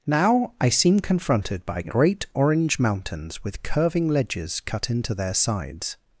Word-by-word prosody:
Now 225 +12 +3
I 125 - +4
seem 175 - +5
confronted 120 - -1
by 85 -1 -6
great 150 - +2
orange 155 +2 +2
mountains 95 -9 -3
with 100 - -8
curving 165 +1 0
ledges 130 - -2
cut - - -5
into 120 -1 -2
their 95 -2 -4
sides. - - -1
135 Hz, 145 wpm, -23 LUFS, -, -, seem